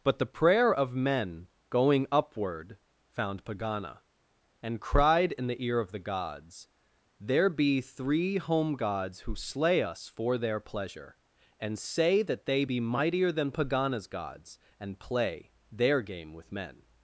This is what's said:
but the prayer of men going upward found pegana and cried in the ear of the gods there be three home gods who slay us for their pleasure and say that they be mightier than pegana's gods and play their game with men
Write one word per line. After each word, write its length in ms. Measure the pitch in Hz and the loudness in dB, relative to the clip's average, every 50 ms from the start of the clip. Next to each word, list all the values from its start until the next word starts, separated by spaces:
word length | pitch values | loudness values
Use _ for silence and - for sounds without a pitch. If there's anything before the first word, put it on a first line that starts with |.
| _ | _
but 160 | 139 127 - | 0 2 2
the 60 | 135 | -2
prayer 480 | - - - 156 170 190 226 247 233 - | -4 0 4 6 6 6 6 6 4 4
of 220 | - 139 123 123 | 2 0 -2 0
men 520 | 127 127 139 139 131 107 92 85 82 90 _ _ _ _ _ | -2 0 2 2 0 0 -4 -6 -10 -14 _ _ _ _ _
going 380 | - 123 127 143 143 135 131 - | 2 4 4 6 4 4 2 2
upward 680 | 143 147 147 - - 110 104 92 85 80 80 95 104 _ _ _ _ _ _ _ | 2 0 0 0 -6 -4 -4 -4 -4 -8 -12 -16 -20 _ _ _ _ _ _ _
found 340 | _ - 110 98 98 92 _ | _ -4 -4 -4 -4 -8 _
pegana 560 | - 107 92 110 110 107 104 95 73 - - _ _ _ _ _ _ _ _ _ _ _ _ - | -10 -8 -6 -4 -4 -4 -4 -6 -8 -12 -16 _ _ _ _ _ _ _ _ _ _ _ _ -6
and 160 | 113 117 110 | -6 -6 -6
cried 540 | - - - 143 143 151 160 170 185 175 147 | -4 4 4 6 8 8 6 6 4 2 0
in 140 | - 127 | -2 -2
the 140 | 123 123 - | -4 -2 -2
ear 180 | 127 120 120 120 | -2 0 0 0
of 120 | 110 92 | 0 -2
the 80 | 101 101 | -8 -10
gods 680 | 87 104 98 92 90 80 73 73 78 85 - - - _ _ _ _ _ _ _ _ _ _ _ | -6 -4 -4 -4 -4 -6 -8 -12 -16 -18 -20 -20 -20 _ _ _ _ _ _ _ _ _ _ _
there 300 | 104 110 131 151 185 196 | -2 0 2 2 2 2
be 320 | 160 139 147 143 135 135 | 2 2 2 2 2 0
three 560 | 123 - - - 127 135 147 160 175 190 196 | -2 -6 -10 -6 -2 0 0 0 0 0 -2
home 380 | 185 - 160 165 160 156 160 147 | -2 0 0 0 2 2 0 -2
gods 460 | 120 113 104 101 95 95 95 92 - | -2 -2 -2 0 -2 -4 -6 -8 -6
who 140 | - 117 107 | -4 -4 -4
slay 480 | - - - - 135 151 170 185 160 | -4 -6 -8 -2 0 2 4 4 2
us 260 | 113 87 82 - - | 2 0 -4 -10 -14
for 300 | - _ - 113 120 127 | -16 _ -4 -2 0 0
their 220 | 120 117 113 107 107 | 0 0 -2 -2 -4
pleasure 580 | - - - 104 98 90 - 78 71 - - _ _ _ _ _ _ _ _ _ | -6 -6 -6 -6 -6 -6 -10 -14 -18 -18 -20 _ _ _ _ _ _ _ _ _
and 200 | 110 107 107 104 | -6 -6 -4 -6
say 420 | - - - - 160 170 190 208 214 | -6 -4 0 2 4 4 4 4 2
that 220 | 175 131 107 _ | 0 -2 -4 _
they 200 | - 135 139 | 0 2 2
be 180 | 143 127 127 123 | 2 2 0 0
mightier 500 | 117 117 120 127 147 170 170 185 185 180 | 0 0 0 2 2 2 2 2 0 2
than 200 | 156 156 147 143 | 2 0 -2 0
pegana's 560 | - - 147 131 139 131 135 135 131 110 - | 0 -2 -2 0 0 0 0 0 -2 -4 -6
gods 520 | - - 90 82 69 69 76 - - - _ _ _ _ _ | -6 -8 -8 -8 -8 -10 -14 -18 -20 -20 _ _ _ _ _
and 200 | 101 101 95 _ | -10 -10 -10 _
play 540 | - - 123 123 117 95 82 76 - _ _ _ _ _ | -8 -4 -2 0 0 0 -2 -6 -14 _ _ _ _ _
their 300 | 113 107 120 131 147 135 | -2 0 2 2 2 0
game 320 | 107 104 98 85 80 78 78 | -2 -6 -10 -12 -12 -12 -14
with 160 | 82 - _ | -16 -14 _
men 320 | 98 101 92 76 62 - _ _ _ _ | -8 -8 -8 -8 -12 -20 _ _ _ _